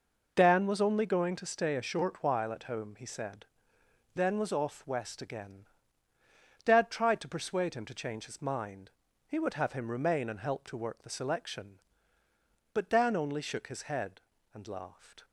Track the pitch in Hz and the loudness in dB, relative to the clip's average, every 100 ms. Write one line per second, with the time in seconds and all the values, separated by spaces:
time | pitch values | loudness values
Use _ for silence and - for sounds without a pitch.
0 | _ _ _ - 175 180 196 202 208 214 | _ _ _ 8 8 8 4 2 4 4
1 | 214 185 175 180 180 - 165 139 - 170 | 2 2 2 -2 -6 -2 0 0 -2 0
2 | 180 - 151 123 110 113 - 117 107 104 | 0 0 0 2 0 -4 -6 -6 -6 -12
3 | 123 - 107 98 - _ _ _ _ _ | -12 -8 -8 -10 -20 _ _ _ _ _
4 | _ 175 180 208 208 156 147 - - 123 | _ 0 0 0 0 0 -2 -6 -4 -4
5 | 110 - 101 117 101 98 104 _ _ _ | -4 -12 -10 -10 -10 -16 -20 _ _ _
6 | _ _ _ _ _ _ - 226 226 - | _ _ _ _ _ _ 8 8 6 0
7 | 226 214 147 165 - 180 175 127 104 123 | 2 2 -2 -8 -4 -2 -2 -4 -10 -6
8 | 131 110 - - 139 135 104 98 95 _ | -6 -6 -10 -8 -4 -2 -4 -10 -18 _
9 | _ _ _ 311 320 - 147 139 117 120 | _ _ _ -2 -2 0 -2 0 -4 0
10 | 160 160 117 104 131 139 - 120 113 - | 0 0 -2 -4 -4 -4 -6 -6 -6 -8
11 | - - 131 160 - - 101 95 _ _ | -12 -6 -2 -4 -4 -12 -12 -20 _ _
12 | _ _ _ _ _ _ _ 220 196 226 | _ _ _ _ _ _ _ -4 2 4
13 | 240 202 147 147 - 117 - 123 - 143 | 4 2 0 -4 -4 -6 -6 -12 -4 -4
14 | 101 95 _ _ _ 110 101 95 92 - | -4 -8 _ _ _ -16 -10 -10 -10 -16
15 | - - - | -20 -20 -20